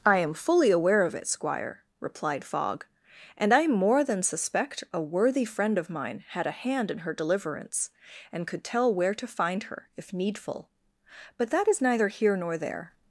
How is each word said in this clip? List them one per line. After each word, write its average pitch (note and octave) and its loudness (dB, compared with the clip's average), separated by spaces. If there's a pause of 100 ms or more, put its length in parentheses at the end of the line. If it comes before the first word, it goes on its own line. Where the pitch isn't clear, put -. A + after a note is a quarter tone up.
"I G3+ 6
am D#3+ 0
fully D#4+ 4
aware F3+ 4
of E3+ 0
it, - -8
squire," - -6 (160)
replied D3+ -6
Fogg; B2 -6 (500)
"and G#3 4
I D#4 6
more A#3 4
than G3+ 0
suspect - -2
a F3 -2
worthy G#3+ 2
friend G#3+ 0
of E3 -4
mine D3 -6
had E3+ -4
a D3 -6
hand B3 -2
in E3 -6
her D#3+ -4
deliverance E3 -2 (400)
and E3+ -6
could - -8
tell A#3+ 2
where F#3 2
to A#3+ -8
find F#3 -2
her - -14
if - -14
needful. - -4 (640)
But A#3 -2
that F#4+ 2
is G#4+ 2
neither A#3 4
here G3+ 2
nor E3+ -2
there. D#3+ -6 (160)